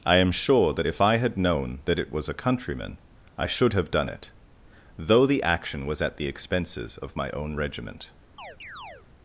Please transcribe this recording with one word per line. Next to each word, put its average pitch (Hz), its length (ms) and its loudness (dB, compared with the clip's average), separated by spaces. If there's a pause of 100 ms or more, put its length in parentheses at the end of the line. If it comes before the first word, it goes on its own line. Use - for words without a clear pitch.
I 87 120 6
am 92 140 6
sure 95 420 4
that 76 140 0
if 80 160 0
I 110 160 4
had 117 200 -2
known 71 480 0
that 85 140 2
it - 120 -6
was 76 180 -4
a 73 40 -6
countryman 69 640 -4 (400)
I 78 80 -2
should 117 280 2
have 90 180 0
done 71 180 0
it, - 220 -14 (680)
though 110 280 6
the 139 180 2
action 80 420 -2
was 76 160 -4
at 78 160 -2
the 73 100 -4
expenses 69 720 -4
of - 180 -12
my 69 160 -4
own 76 240 -6
regiment. 69 560 -8 (1120)